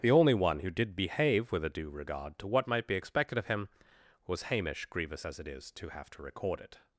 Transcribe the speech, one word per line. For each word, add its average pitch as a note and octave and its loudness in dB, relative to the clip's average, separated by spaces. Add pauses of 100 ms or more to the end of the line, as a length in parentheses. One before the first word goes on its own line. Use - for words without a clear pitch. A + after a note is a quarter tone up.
The A#2 6
only D3+ 10
one F2 4
who F#2 -4
did G2+ -2
behave A2+ 2
with E2+ 0
a D#2 -2
due D#2 -6
regard D2 -8
to G2 -12
what B2 2
might A#2 -2
be G2 0
expected B2+ -2
of A2+ -2
him, G#2 -2 (600)
was F2+ -4
Hamish F2+ -2
grievous D#2+ -6
as D#2 -8
it D#2 -10
is C2+ -12
to - -12
have D2 -14
to - -18
record E2 -6
it. - -20 (200)